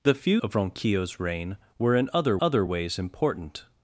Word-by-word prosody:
The 140 -1 +6
few 185 +11 +2
of - - -5
Ronquillo's 95 -2 -1
reign 85 +1 -4 0.2
were 120 +1 +4
in 125 +2 +3
other 170 0 +3
other 170 - +3
ways 85 -1 -3
important. 90 - -4
100 Hz, 170 wpm, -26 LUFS, 90-140 Hz, 0.2 s, The